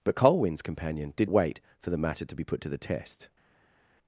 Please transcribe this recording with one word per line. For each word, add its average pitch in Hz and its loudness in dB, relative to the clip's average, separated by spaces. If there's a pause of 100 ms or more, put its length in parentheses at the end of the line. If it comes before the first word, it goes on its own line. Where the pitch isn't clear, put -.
But 98 0
Colwyn's 120 4
companion 78 -6
did 104 2
wait 90 2 (200)
for - -8
the 85 -2
matter 78 -2
to - -12
be 76 -6
put - -4
to 76 -6
the 69 -6
test. - -8 (760)